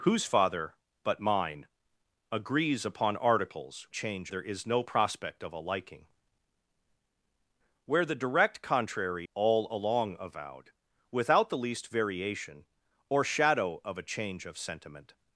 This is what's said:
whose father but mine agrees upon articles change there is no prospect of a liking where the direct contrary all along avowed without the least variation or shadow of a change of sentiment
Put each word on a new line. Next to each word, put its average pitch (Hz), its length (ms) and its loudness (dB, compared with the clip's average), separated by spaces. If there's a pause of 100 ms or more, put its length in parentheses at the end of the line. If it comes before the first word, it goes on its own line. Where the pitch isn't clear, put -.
whose 214 240 4
father 90 480 2 (300)
but 104 160 0
mine 90 480 0 (640)
agrees 127 560 -2
upon 104 300 -2
articles 95 720 0
change 98 420 -8
there 92 160 -6
is 98 240 -8
no 120 160 2
prospect 107 640 -2
of 82 100 -8
a 82 60 -10
liking 87 480 -6 (1800)
where 160 220 2
the 151 80 -2
direct 139 480 2
contrary 95 720 0
all 110 360 4
along 107 480 0
avowed 73 520 -12 (420)
without 151 380 4
the 156 80 -2
least 120 320 -4
variation 98 760 -2 (460)
or 139 160 4
shadow 123 580 2
of 98 140 -6
a 90 60 -10
change 98 420 -6
of 85 120 -12
sentiment 73 560 -12 (220)